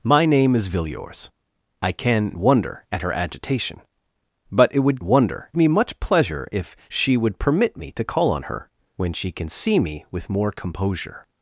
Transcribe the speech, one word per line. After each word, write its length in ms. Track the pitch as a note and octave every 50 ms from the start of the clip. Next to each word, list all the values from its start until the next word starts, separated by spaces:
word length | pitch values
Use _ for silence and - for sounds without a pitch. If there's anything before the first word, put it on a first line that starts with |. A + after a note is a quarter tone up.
| -
My 220 | A2+ C#3+ D3 E3
name 300 | D#3+ D3 C3+ C3+ C3 B2+
is 100 | A#2 G2
Villiers. 640 | F#2+ E2+ F#2 E2 D#2 C2+ - - - - - - - _ _ _ _ _ _ _ _ _ _
I 120 | - F#2+
can 420 | - - - B2 A#2 A2 G#2 G2 -
wonder 500 | E2+ F2+ B2 C#3 A#2+ E2 A#1+ G1+ - _ _
at 120 | - - -
her 100 | F2+ B1+
agitation; 680 | C#2+ F2+ E2+ - - - - C#3 A#2 - - - - _ _ _ _ _ _ _ _ _ _ _ _ _ _
but 180 | - G#2+ B2+ - -
it 60 | C#3
would 180 | C3 C#3 C3+ B2+
wonder 500 | F2 F2 A#2+ C#3 B2 F2 B1+ - - _ -
me 140 | E3 E3 D#3
much 320 | D#3 G3 B3 - - _
pleasure 480 | - - G3+ E3+ D3+ F2 D#2 C2+ C2 -
if 240 | - G2 F2+ - - _ _ _
she 260 | - - - C3+ C3
would 240 | A#2+ A2+ A2 G2 _
permit 380 | - D3 D3 F#3 A#3+ - _
me 140 | - - -
to 120 | - - A2+
call 260 | - - D#3+ F3 C3+
on 140 | E2 C#2+ -
her, 260 | - A1+ - - _ _ _ _ _ _
when 160 | - F#2 F2
she 180 | E2+ - - F#2
can 200 | - - E2+ D#2+
see 280 | - - - A3 G#3+ F3
me 280 | G#2+ D#2 D2+ D#2 - _
with 200 | - F2+ - -
more 200 | G2 G2 G#2 G#2
composure." 760 | - - - F2+ D#2+ - F#2+ G2 F#2+ - - - - - _ _ _ _